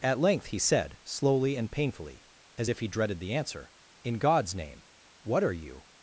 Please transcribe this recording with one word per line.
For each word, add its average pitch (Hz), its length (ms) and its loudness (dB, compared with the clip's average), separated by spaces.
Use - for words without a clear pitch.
At 131 180 2
length 170 280 2
he 104 120 -4
said, 95 440 2
slowly 135 540 2
and 113 140 -2
painfully, 87 540 -4
as 117 140 0
if 120 120 0
he 113 80 -2
dreaded 101 300 0
the 92 140 -6
answer, 123 400 -6
"In 117 140 -2
God's 127 380 2
name, 78 300 -8
what 135 220 2
are 123 80 2
you?" 76 340 -10